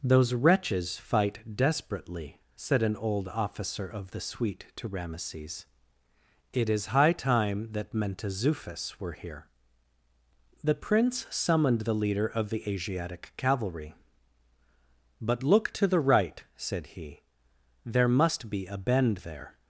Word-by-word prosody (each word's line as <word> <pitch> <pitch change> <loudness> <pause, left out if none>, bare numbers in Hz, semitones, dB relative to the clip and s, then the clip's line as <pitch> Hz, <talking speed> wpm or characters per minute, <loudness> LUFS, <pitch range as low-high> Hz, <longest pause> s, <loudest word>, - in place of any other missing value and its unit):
"Those 130 -1 +6
wretches 120 - +3
fight 105 -1 0 0.2
desperately," 100 - -2 0.2
said 75 - +1
an 110 -1 +2
old 105 -2 -2
officer 100 -1 -4
of 95 -2 -9
the - - -7
suite 110 -5 -5
to 115 - -6
Rameses. 85 -4 -7 0.9
"It 120 -4 +1
is 105 0 0
high 140 +7 +6
time 110 -8 0
that 105 +1 -5
Mentezufis 100 - -2
were 90 -5 -6
here." 75 -2 -12 1.1
The 150 0 +3
prince 245 +4 +1
summoned 145 -9 +3
the 110 0 -1
leader 105 0 +1
of 110 -2 -3
the 110 -1 -4
Asiatic 90 -3 -5
cavalry. 95 - -1 1.3
"But 120 +3 -1
look 205 +9 +5
to 200 - +2
the 180 -2 +4
right," 105 - +3
said - - -5
he; 75 -2 -13 0.6
"there 125 +1 +3
must 130 -3 +3
be 100 -3 -4
a 100 +1 -8
bend 125 0 +2
there." 80 -5 -12
105 Hz, 130 wpm, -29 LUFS, 95-125 Hz, 1.3 s, Those